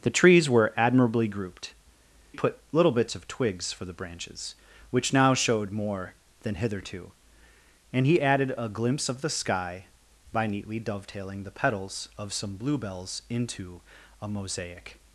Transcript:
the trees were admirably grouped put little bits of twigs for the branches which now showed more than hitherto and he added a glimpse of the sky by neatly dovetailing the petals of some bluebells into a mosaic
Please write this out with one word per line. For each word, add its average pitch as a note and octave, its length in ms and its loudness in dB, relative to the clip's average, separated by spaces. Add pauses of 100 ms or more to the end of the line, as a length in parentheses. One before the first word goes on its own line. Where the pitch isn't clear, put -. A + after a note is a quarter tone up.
the - 80 2
trees E3+ 400 8
were A2+ 260 6
admirably A#2 520 4
grouped G2 480 -8 (560)
put - 280 -2 (120)
little D#3+ 200 4
bits A2+ 220 0
of - 140 -14
twigs G2 440 -4
for - 120 -12
the F2+ 100 -10
branches - 600 -12 (360)
which B2+ 220 0
now C3+ 220 6
showed G#2+ 380 0
more G2+ 420 -6 (300)
than G#2+ 120 -4
hitherto F#2+ 560 -6 (800)
and C3 140 2
he D#3 160 4
added C3+ 340 2
a A2+ 140 -6
glimpse A#2 400 -2
of C3 120 -6
the D#3+ 80 -4
sky F#2 560 -4 (460)
by A2+ 140 0
neatly G#2+ 340 -6
dovetailing G2 640 -10
the G2 60 -12
petals G2 580 -4 (100)
of G#2 140 -10
some G2 240 -8
bluebells G2+ 720 -6
into G2+ 540 -8 (400)
a G#2+ 60 -10
mosaic F#2 720 -10 (160)